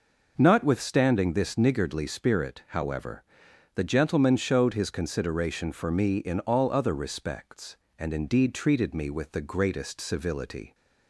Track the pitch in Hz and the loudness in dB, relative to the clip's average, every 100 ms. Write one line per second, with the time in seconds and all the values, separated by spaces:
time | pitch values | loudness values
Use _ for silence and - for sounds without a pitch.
0 | _ _ _ - 143 202 147 123 - 143 | _ _ _ 4 6 6 4 0 0 2
1 | 131 113 90 82 90 - 123 123 85 78 | 2 2 2 0 -2 2 2 2 -2 -2
2 | 71 - 127 101 67 - _ 85 73 65 | -6 -2 0 0 -2 -8 _ -4 -4 -4
3 | 62 55 _ _ - - _ - 90 123 | -8 -14 _ _ -20 -20 _ -4 2 2
4 | 151 160 131 127 - 127 123 104 95 - | 4 4 4 4 2 2 4 2 -4 -4
5 | 82 - 85 82 82 - 85 - 85 85 | -4 -2 -2 -2 -2 -4 -6 -4 -2 0
6 | 101 98 - 90 - 123 131 139 120 73 | 2 0 -2 -4 0 0 2 0 -2 -4
7 | 69 - - 64 - - - - _ _ | -6 -8 -8 -10 -14 -20 -20 -20 _ _
8 | 80 78 76 123 131 - 147 143 90 82 | -4 -4 0 2 2 0 0 0 0 -2
9 | 71 73 76 82 76 87 98 80 67 - | -4 -6 -6 -8 -4 0 0 0 -8 -12
10 | - 80 85 71 64 - 50 _ _ _ | -6 -4 -2 -4 -6 -12 -16 _ _ _